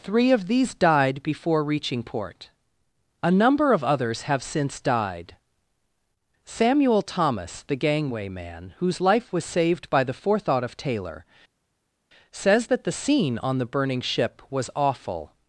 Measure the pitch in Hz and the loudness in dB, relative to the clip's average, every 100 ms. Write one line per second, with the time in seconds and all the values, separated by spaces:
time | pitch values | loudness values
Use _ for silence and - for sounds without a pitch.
0 | - 220 247 254 180 247 254 - 175 151 | 0 2 4 4 2 0 0 2 4 4
1 | 135 135 - 143 170 156 147 151 - 123 | 2 0 -6 -4 0 0 0 -2 -4 -6
2 | 113 120 92 - - _ _ _ _ _ | -6 -8 -8 -14 -20 _ _ _ _ _
3 | _ _ 170 185 233 285 294 202 123 139 | _ _ 2 4 4 4 2 2 2 0
4 | 117 117 - 139 - 160 139 - 147 120 | 0 -4 -2 -4 -2 -4 -4 -4 -2 0
5 | 101 87 85 - _ _ _ _ _ _ | -2 -8 -14 -20 _ _ _ _ _ _
6 | _ _ _ _ - - 226 294 269 214 | _ _ _ _ -20 0 2 4 4 2
7 | - - 156 107 85 - - 139 151 151 | 0 0 0 0 -8 -16 -8 -2 0 0
8 | 147 113 101 92 85 85 90 - 180 - | -2 -6 -8 -10 -12 -14 -18 -4 -4 0
9 | 185 226 - 175 - 180 165 175 - 143 | 2 2 0 -6 -2 0 0 0 0 0
10 | 131 - 196 208 - 131 120 - 151 113 | 0 -4 -2 -2 0 -2 -2 -8 -6 -4
11 | 87 78 _ _ _ _ _ _ _ _ | -6 -12 _ _ _ _ _ _ _ _
12 | _ - _ - 196 220 233 - - - | _ -20 _ -2 2 2 2 -2 0 -4
13 | - 285 151 117 131 131 120 139 135 127 | 0 2 2 0 -2 -2 0 -2 0 -2
14 | - - 117 - - 135 120 - 143 123 | -2 -2 -2 -4 -8 -6 -4 -2 -2 -2
15 | - 85 76 _ | -8 -8 -10 _